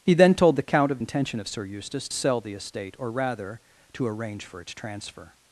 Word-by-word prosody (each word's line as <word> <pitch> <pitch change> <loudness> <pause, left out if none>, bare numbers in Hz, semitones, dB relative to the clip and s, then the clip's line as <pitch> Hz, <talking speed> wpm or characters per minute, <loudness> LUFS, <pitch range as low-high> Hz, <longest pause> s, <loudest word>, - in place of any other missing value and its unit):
He 185 - +6
then 185 +1 +10
told 170 -4 +6
the 140 - 0
count 145 -2 +3
of 140 - -3
intention 120 0 -3
of 100 - -8
Sir 100 +3 -6
Eustace 100 +7 -8
sell 130 -6 +1
the 105 -1 -10
estate, 95 0 -10
or 120 -4 -6
rather 115 -5 -4 0.3
to 130 -5 -2
arrange 105 -2 -7
for 95 - -15
its 80 -3 -11
transfer. 105 0 -12
115 Hz, 220 wpm, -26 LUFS, 100-140 Hz, 0.3 s, then